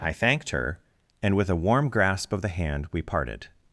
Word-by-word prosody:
I 80 - 0
thanked 120 - +2
her, - - -3 0.4
and 100 -1 +3
with 100 0 +2
a 90 - +3
warm 115 - +3
grasp 95 -5 +2
of 105 -2 -2
the 110 - -2
hand 80 -6 -4
we 85 - -2
parted. - - -4
95 Hz, 210 wpm, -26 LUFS, 85-115 Hz, 0.4 s, and